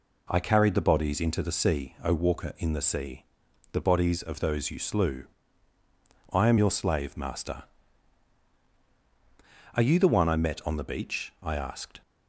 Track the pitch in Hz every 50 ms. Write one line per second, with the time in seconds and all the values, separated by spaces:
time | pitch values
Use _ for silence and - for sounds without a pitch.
0 | _ _ _ _ _ - - 90 - - 110 107 107 104 92 104 85 90 82 73
1 | 76 73 73 - 82 80 - - 76 82 - - - 101 80 71 69 - - -
2 | - - - 80 85 87 87 - - 78 - - - 80 78 78 80 - - 73
3 | 69 69 64 62 _ _ _ _ _ _ _ _ _ _ - - - 95 90 87
4 | 87 87 87 85 - 82 76 - - 80 76 76 69 - 71 - - - - 104
5 | 98 78 67 65 - - _ _ _ _ _ _ _ _ _ _ _ _ _ _
6 | _ _ _ _ _ - - 90 104 117 117 107 104 101 - - - 95 80 73
7 | 71 69 - 76 69 67 64 - - 67 64 64 - _ _ _ _ _ _ _
8 | _ _ _ _ _ _ _ _ _ _ _ _ _ _ _ _ _ _ _ _
9 | _ _ _ _ _ _ _ _ _ _ - - - - - 120 117 127 160 175
10 | 190 170 120 95 85 82 80 80 80 78 73 - - 78 78 76 69 - 64 82
11 | 107 - - - - - _ _ - 82 78 73 69 - - - - - - -
12 | _ _ _ _ _